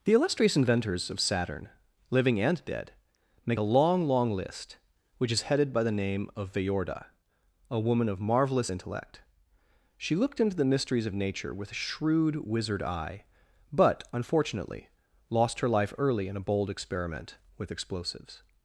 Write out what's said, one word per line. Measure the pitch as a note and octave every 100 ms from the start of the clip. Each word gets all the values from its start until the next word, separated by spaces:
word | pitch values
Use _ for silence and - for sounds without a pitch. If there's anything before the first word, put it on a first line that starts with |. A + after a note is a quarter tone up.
The | -
illustrious | A3+ F4+ - G#3+
inventors | D3+ B2 A#2 G#2+ F2+ -
of | -
Saturn, | - F#2+ F2 D2 G#2 _ _ _ _
living | B2+ B2+ A2
and | A#2 E3+
dead, | - A1+ G1+ - _ _ _ _
make | - A2
a | G#2
long | B2 D#3+ F#3 D#3
long | B2+ A#2+
list, | G2 - - - - _ _ _ _
which | A#2+
is | A2+ -
headed | C#3+ C#3+
by | A#2+
the | A2+
name | G#2 G2 G2 G2+ -
of | G2
Veorda, | G2+ F#2+ G2 E2 - - _ _ _ _ _ _
a | A#2
woman | A2 A#2 A2+
of | F#2+
marvelous | G#2 A#2+ C3+ C3 A#2
intellect. | F#2 G2 - - - _ _ _ _ _ _ _ _
She | -
looked | D#3 C#4 -
into | A3
the | F3+ C3
mysteries | C3 - B2 A2
of |
nature | G2+ G2 G2 -
with | G2+ G2+
a | -
shrewd, | - - D#3 D#3+ D#3 D3+
wizard | G#2 A2+ G#2+ G2
eye, | C#2 E2+ D#2+ G2+ _ _ _ _ _
but, | D3 D#3+ - -
unfortunately, | A#2+ A#2+ D#3+ D3 G#2+ D2 G#1+ - _ _ _ _
lost | A2+ A#2+ -
her | B2+
life | G#2+ G#2 -
early | C#3 A2+ F#2+
in | G2
a | F#2
bold | G2+ G2+
experiment | F#2+ - F#2 F2 D2+ - - _ -
with | G2
explosives. | F2+ - F#2 F2 - - - _ _